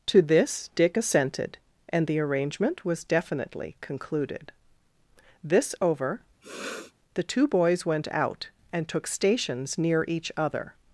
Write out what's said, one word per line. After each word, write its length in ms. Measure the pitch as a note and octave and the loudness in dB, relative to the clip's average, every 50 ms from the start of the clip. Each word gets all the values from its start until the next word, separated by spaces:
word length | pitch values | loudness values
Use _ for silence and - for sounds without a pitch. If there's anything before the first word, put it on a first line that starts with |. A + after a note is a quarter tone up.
| _ | _
To 140 | - - G3+ | 8 6 6
this 480 | E3 D3 D#3+ E3 B3 - - - - - _ | 8 8 4 4 4 2 -4 -10 -10 -8 _
Dick 220 | - E3 F3 - | 2 2 4 2
assented, 600 | A3+ A3+ - - D#3 C3+ C3+ - - - - - _ _ _ _ _ _ - | -2 -2 2 2 4 2 2 -2 -6 -8 -8 -8 _ _ _ _ _ _ -2
and 180 | - E3+ D#3+ | 0 0 0
the 140 | D3+ D3+ D#3 | 2 0 0
arrangement 640 | D3+ C#3+ C#3+ C3+ C#3 D3 - - G3+ C#4 F#4 - - | 0 0 0 -2 -2 -4 -2 -2 -2 -2 -2 -2 -4
was 200 | F3+ E3+ - - | -4 -4 -4 -2
definitely 720 | - E3 E3 E3 - E3 C#3 - - - - - D#2 - _ | 0 0 0 0 -2 -4 -6 -6 -8 -8 -10 -10 -10 -12 _
concluded. 720 | - - C#3+ C3 - - D#3+ D3+ C#3+ - - - D3 - _ _ _ _ _ _ _ _ _ _ _ _ _ - _ - _ _ - | -12 -10 -10 -10 -8 -4 -4 -4 -4 -4 -6 -12 -12 -16 _ _ _ _ _ _ _ _ _ _ _ _ _ -20 _ -20 _ _ -2
This 300 | D3+ E3 A3 C#4+ - - - | 2 2 2 2 2 -4 0
over, 420 | G3 E3+ D#3 C#3 C3+ C3 F#3 B3 _ _ _ _ _ - - - - - - - - - _ _ _ _ _ | 0 0 0 0 -2 -4 -4 -6 _ _ _ _ _ -18 -14 -12 -10 -10 -10 -12 -14 -18 _ _ _ _ _
the 100 | - E3+ | -6 -4
two 240 | - - B3+ C#4+ | -2 2 2 2
boys 380 | C#4+ - F#3 E3+ E3+ F3+ F3 - | 4 4 4 4 4 2 2 0
went 220 | F3 D#3 D#3 D3+ - | -2 -2 -2 -2 -2
out 400 | - D#3 C#3+ - - _ - - _ _ _ _ - | -2 0 0 0 -2 _ -14 -18 _ _ _ _ -6
and 160 | E3+ D#3 - | -6 -4 -2
took 180 | - D#3+ - | -4 -4 -4
stations 720 | - - - - G3 A3+ B3 - - B2+ B2 C3+ C#3 - | -4 -4 0 2 2 2 2 -2 -4 -4 -6 -6 -6 -2
near 280 | - E3 E3 E3 D#3+ - | 0 2 2 2 2 0
each 240 | - E3 E3 - - - | 0 -4 -4 -6 -6 -4
other. 400 | - D#3 D3 - A#2 - - - _ _ _ | -4 -4 -2 -2 -6 -8 -8 -16 _ _ _